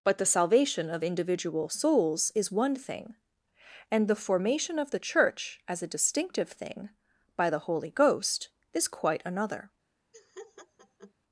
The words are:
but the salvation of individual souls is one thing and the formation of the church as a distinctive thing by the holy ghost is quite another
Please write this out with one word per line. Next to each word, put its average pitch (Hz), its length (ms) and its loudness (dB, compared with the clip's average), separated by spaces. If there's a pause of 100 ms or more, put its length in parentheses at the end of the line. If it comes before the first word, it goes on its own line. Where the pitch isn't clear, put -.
but 196 140 2
the 190 80 -2
salvation 180 640 4
of 165 160 -4
individual 170 640 -2
souls 170 680 2
is 202 180 -2
one 262 240 0
thing - 400 -12 (720)
and 220 160 2
the 208 80 2
formation 220 640 0
of 285 140 -4
the 190 80 -4
church - 640 0
as 180 160 -6
a 165 100 -8
distinctive - 600 -2
thing - 380 -12 (440)
by 175 160 2
the 151 160 -2
holy 165 240 -2
ghost - 600 2 (220)
is 330 140 0
quite - 380 -2
another 185 480 -6 (1600)